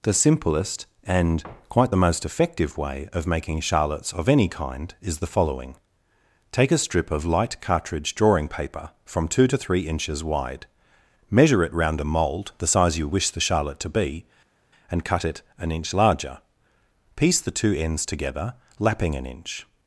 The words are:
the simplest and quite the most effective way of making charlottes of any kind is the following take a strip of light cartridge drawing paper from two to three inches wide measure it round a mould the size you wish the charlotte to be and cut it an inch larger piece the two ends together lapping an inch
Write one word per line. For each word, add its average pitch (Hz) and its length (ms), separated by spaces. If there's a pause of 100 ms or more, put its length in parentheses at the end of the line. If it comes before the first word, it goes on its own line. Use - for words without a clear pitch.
the 104 100
simplest 98 720 (160)
and 85 400 (260)
quite 123 220
the 98 80
most 87 280
effective 85 520
way 71 360
of 80 140
making 80 340
charlottes 76 520
of 85 160
any 131 180
kind 71 540
is 80 180
the - 140
following 65 420 (760)
take 131 180
a 160 80
strip - 320
of 78 160
light 85 340
cartridge 80 540
drawing 98 320
paper 76 440 (120)
from 85 240
two 127 220
to 139 80
three 92 240
inches 78 420
wide 71 440 (600)
measure 120 360
it 78 100
round 80 240
a 73 60
mould 78 540
the - 140
size 87 240
you 76 120
wish 92 220
the - 160
charlotte 73 340
to - 80
be 82 360 (680)
and 87 140
cut 87 180
it 80 200 (160)
an 82 120
inch 80 220
larger 92 460 (760)
piece 170 240
the - 200
two 107 120
ends 80 340
together 73 500 (240)
lapping 101 360
an 65 100
inch - 420 (200)